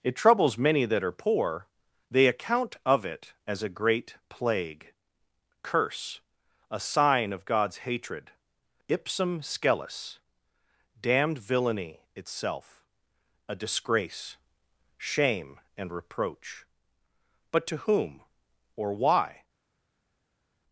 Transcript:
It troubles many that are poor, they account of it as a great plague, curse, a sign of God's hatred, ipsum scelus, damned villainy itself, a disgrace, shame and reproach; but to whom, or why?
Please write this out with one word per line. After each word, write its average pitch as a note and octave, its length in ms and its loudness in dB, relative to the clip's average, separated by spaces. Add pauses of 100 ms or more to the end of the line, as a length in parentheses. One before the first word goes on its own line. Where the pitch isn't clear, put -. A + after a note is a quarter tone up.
It B2+ 120 0
troubles F#3+ 420 6
many C#3+ 280 4
that G#2 180 2
are F2+ 80 0
poor, F#2+ 560 -2 (420)
they C3 180 6
account A#3 580 -2
of C3 200 4
it - 280 -10 (120)
as G#2 160 -4
a G#2+ 80 -4
great A2+ 460 0 (140)
plague, F#2 640 -4 (680)
curse, - 600 -4 (500)
a G#2+ 80 -6
sign C3 520 2
of F#2+ 140 -8
God's G#2+ 340 0
hatred, A#2+ 520 -6 (560)
ipsum F3+ 540 -2
scelus, - 760 -2 (800)
damned C3+ 380 2
villainy G#2+ 640 0 (140)
itself, - 680 -8 (640)
a G#2+ 60 -6
disgrace, G#2+ 840 -4 (600)
shame G2 640 -2 (180)
and F#2 140 -8
reproach; - 760 -8 (840)
but E3 160 0
to D#3+ 120 -6
whom, G#2 420 0 (560)
or G#2 160 -2
why? B2 500 0 (1300)